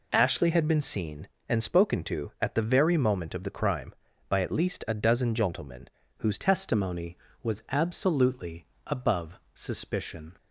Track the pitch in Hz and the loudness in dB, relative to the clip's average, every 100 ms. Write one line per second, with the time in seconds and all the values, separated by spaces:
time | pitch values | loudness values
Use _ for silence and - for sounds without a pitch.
0 | _ 110 127 - 170 165 156 156 - 104 | _ 2 2 4 2 2 2 0 0 -4
1 | 80 73 78 _ - 117 - 175 214 98 | -4 -8 -12 _ -2 -2 2 4 4 0
2 | 78 80 73 _ 110 - 110 127 160 170 | -2 -4 -4 _ -2 -2 2 2 4 2
3 | 117 95 82 92 98 - 107 80 64 - | 2 0 -2 -4 -6 0 0 0 -6 -16
4 | _ _ _ 98 90 113 180 - - 107 | _ _ _ -2 0 0 0 -2 -4 0
5 | 113 120 123 113 98 85 71 62 65 _ | 2 2 0 0 0 -2 -10 -12 -16 _
6 | _ _ 107 101 - 185 - 107 92 87 | _ _ -2 0 2 2 2 0 0 -4
7 | 85 - - _ 117 104 - 139 170 - | -6 -10 -20 _ -4 -4 -2 -2 -2 0
8 | 190 147 127 127 87 82 _ _ - 127 | 0 4 2 2 -8 -10 _ _ -6 -2
9 | 127 92 82 - _ - - 110 - 101 | 0 0 -2 -14 _ -10 -6 -6 -2 -4
10 | - 85 80 - _ | -4 -10 -12 -16 _